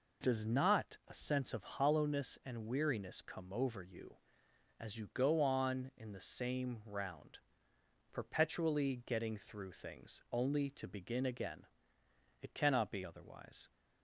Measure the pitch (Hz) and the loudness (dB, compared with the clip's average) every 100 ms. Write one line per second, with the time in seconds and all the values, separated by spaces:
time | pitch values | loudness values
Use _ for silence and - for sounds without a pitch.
0 | _ _ 131 113 107 123 175 196 - - | _ _ 2 2 2 4 6 4 2 -10
1 | - - - 143 131 107 - - 143 156 | -6 -2 2 2 2 -4 -6 2 4 6
2 | 151 143 139 - 139 117 110 131 156 113 | 4 2 0 -4 -4 -4 0 2 2 2
3 | 92 - - - 92 101 131 104 92 90 | -2 -6 -8 -10 -4 0 0 0 -10 -12
4 | - - _ _ _ _ _ _ 113 107 | -12 -16 _ _ _ _ _ _ -8 -6
5 | 107 - 135 160 139 131 131 131 131 - | -4 2 4 4 4 4 2 0 -4 -8
6 | 110 98 - - 123 127 127 117 107 101 | -10 -6 -6 -2 -2 0 -2 -4 -4 -4
7 | 98 80 - - _ _ _ _ _ _ | -4 -6 -14 -20 _ _ _ _ _ _
8 | _ - - - 160 - 160 147 139 127 | _ -6 -4 2 2 4 2 4 2 0
9 | - 113 113 107 - 107 95 - 82 76 | -2 0 0 -4 -8 -8 -8 -8 -10 -10
10 | - - _ 120 131 147 139 - 98 101 | -8 -10 _ 0 2 2 0 -2 -6 -6
11 | 90 120 131 127 98 78 - _ _ _ | -2 0 0 0 -4 -4 -14 _ _ _
12 | _ _ _ _ - - 147 131 104 98 | _ _ _ _ -12 2 4 4 2 -2
13 | 90 87 92 90 - - - _ _ _ | -6 -8 -14 -16 -12 -12 -12 _ _ _